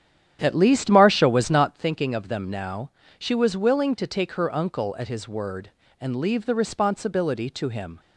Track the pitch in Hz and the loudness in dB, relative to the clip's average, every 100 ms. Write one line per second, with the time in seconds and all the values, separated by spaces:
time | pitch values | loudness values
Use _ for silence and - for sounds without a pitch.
0 | _ _ _ _ 147 147 208 269 - 202 | _ _ _ _ -2 4 4 4 6 8
1 | 202 - 139 120 113 151 143 _ 165 156 | 8 8 4 4 4 2 2 _ -6 -4
2 | 135 117 98 110 92 98 95 95 139 _ | -4 -4 -6 -6 -6 -6 -6 -8 -12 _
3 | _ _ - 240 233 190 220 277 277 254 | _ _ -4 0 0 0 0 0 -2 -4
4 | 175 202 180 - 170 127 175 - 104 - | -4 -4 -4 -2 -4 -2 -4 -4 -6 -6
5 | 120 113 110 107 101 95 98 _ _ _ | -8 -8 -8 -8 -8 -10 -14 _ _ _
6 | 135 123 175 233 214 226 220 - 202 208 | -8 -4 -2 -4 -2 -2 -2 -2 -2 -2
7 | 214 185 165 117 120 - 139 113 90 82 | -4 -2 -2 -4 -6 -6 -8 -6 -10 -16
8 | _ | _